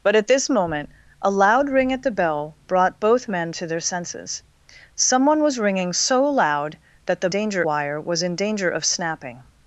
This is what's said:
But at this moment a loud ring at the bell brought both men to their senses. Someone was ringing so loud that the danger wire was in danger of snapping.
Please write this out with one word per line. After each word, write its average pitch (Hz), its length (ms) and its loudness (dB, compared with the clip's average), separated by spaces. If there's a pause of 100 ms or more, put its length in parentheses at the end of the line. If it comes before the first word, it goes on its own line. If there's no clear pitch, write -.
But 202 120 2
at 214 100 4
this 269 240 2
moment 165 400 0 (320)
a 196 80 0
loud 208 400 4
ring 262 240 2
at 262 80 -6
the 269 80 -2
bell 156 460 -2 (100)
brought 185 340 2
both 233 280 2
men 170 260 -4
to 175 140 -8
their 165 120 -4
senses. - 640 -8 (540)
Someone 285 480 2
was 277 160 0
ringing 190 340 0
so 254 340 0
loud 156 500 0 (280)
that 180 160 -2
the 190 80 0
danger 196 340 -2
wire 147 380 -2
was 165 220 -4
in 180 140 -4
danger 196 340 -2
of 160 160 -4
snapping. 147 560 -6 (240)